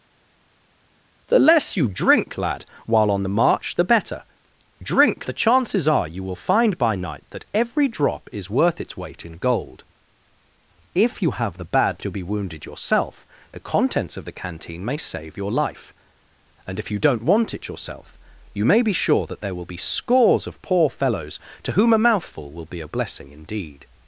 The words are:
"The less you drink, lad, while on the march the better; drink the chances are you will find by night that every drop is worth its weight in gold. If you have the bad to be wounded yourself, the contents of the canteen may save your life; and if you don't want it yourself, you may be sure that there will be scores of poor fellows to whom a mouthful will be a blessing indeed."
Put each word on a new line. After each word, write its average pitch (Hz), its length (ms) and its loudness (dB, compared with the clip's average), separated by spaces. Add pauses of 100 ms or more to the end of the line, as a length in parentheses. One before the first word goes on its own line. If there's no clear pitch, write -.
(1300)
"The 208 100 6
less 294 360 6
you 143 140 2
drink, 196 480 2
lad, 85 300 -2 (200)
while 110 240 4
on 98 120 0
the 98 80 -2
march 127 460 2
the 175 80 2
better; 190 400 0 (540)
drink 190 480 2
the 127 80 -4
chances 226 560 2
are 113 180 2
you 85 160 -6
will 95 140 -4
find 214 420 2
by 113 160 2
night 87 360 -6
that - 220 -10
every 240 360 0
drop 120 420 -2
is 95 180 -8
worth 151 300 0
its - 180 -8
weight 87 280 -10
in 85 80 -10
gold. 85 500 -2 (1120)
If 226 260 2
you 143 120 2
have 104 240 -4
the 87 80 -8
bad 113 380 0
to 101 120 -4
be 92 140 -6
wounded 92 420 -4
yourself, 90 640 -2 (240)
the 92 80 -10
contents 165 560 -2
of 90 80 -8
the 85 80 -8
canteen 85 520 -8
may 131 140 -4
save 80 400 -8
your 98 140 -4
life; 123 420 -4 (720)
and 95 140 -6
if - 100 -10
you 104 80 -2
don't 123 240 2
want 202 320 2
it - 140 -10
yourself, - 500 -10 (340)
you 98 120 -2
may 190 180 4
be 214 100 0
sure 117 360 0
that 90 120 -8
there 98 140 -4
will 87 120 -6
be 87 120 -10
scores 220 720 2
of - 140 -12
poor 170 280 2
fellows 87 480 -4 (240)
to 131 100 -4
whom 226 220 4
a 220 40 4
mouthful 208 540 -2
will 82 140 -8
be 85 140 -8
a 78 80 -8
blessing 101 420 -4
indeed." 78 560 -10 (220)